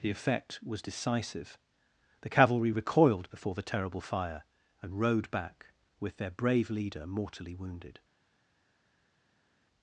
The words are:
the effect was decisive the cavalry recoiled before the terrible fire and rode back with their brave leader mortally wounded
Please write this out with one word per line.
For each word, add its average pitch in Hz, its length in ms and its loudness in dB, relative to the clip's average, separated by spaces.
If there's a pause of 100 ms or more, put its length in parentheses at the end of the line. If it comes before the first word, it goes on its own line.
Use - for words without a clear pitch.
the 107 80 -2
effect - 540 -2
was 110 180 -6
decisive - 800 -4 (640)
the - 80 -8
cavalry 120 400 6
recoiled 110 600 4
before 98 240 -6
the 104 80 -4
terrible 92 380 -2
fire 85 440 -4 (360)
and 92 180 -6
rode 113 320 2
back - 420 -8 (260)
with 101 180 -6
their 95 140 -4
brave 120 380 2
leader 104 380 -4
mortally 92 480 -6
wounded 90 440 -10 (1800)